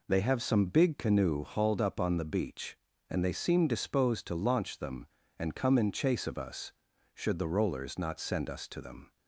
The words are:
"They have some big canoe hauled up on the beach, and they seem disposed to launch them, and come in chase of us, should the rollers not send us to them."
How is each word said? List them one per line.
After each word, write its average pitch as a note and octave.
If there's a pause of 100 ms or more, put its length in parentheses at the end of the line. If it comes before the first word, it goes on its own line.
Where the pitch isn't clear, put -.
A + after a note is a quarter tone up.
"They F#2+
have B2
some G2+
big D#3
canoe F#2+
hauled G#2+
up G2+
on F2+
the E2
beach, D#2 (320)
and F2+
they F2+
seem F3
disposed B2
to F2
launch G#2+
them, B1+ (320)
and E2
come C3
in G#2+
chase -
of C#2+
us, - (400)
should F#2+
the F2
rollers D#2+
not D#2+
send D#2
us C2+
to -
them." C2 (160)